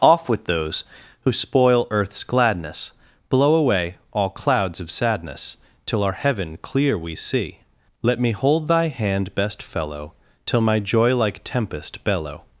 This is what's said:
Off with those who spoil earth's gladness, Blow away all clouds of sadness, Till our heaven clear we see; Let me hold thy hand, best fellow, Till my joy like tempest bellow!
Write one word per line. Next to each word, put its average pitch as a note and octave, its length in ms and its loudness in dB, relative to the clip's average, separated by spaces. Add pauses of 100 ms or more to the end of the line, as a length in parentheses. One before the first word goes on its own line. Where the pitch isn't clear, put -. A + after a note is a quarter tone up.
Off D3+ 260 6
with A2 180 -2
those D#2+ 380 -2 (400)
who B2+ 80 4
spoil B2 600 2
earth's G#2 320 -2
gladness, G#2 680 -2 (380)
Blow C#3 260 4
away G2 400 0 (160)
all G2+ 180 0
clouds G2 520 -2
of E2 100 -6
sadness, F2 680 -4 (280)
Till G#2 180 0
our G2 100 2
heaven G2 440 -2
clear C3+ 400 0
we E2 180 -6
see; - 440 -2 (420)
Let A#2 180 2
me A#2+ 120 2
hold D3+ 360 0
thy E3 200 2
hand, G2 480 -2
best G2+ 260 -2
fellow, D2+ 520 -8 (340)
Till A#2+ 140 2
my A2 180 2
joy A2+ 360 2
like A2 280 0
tempest - 600 -6
bellow! D#2 420 -4 (160)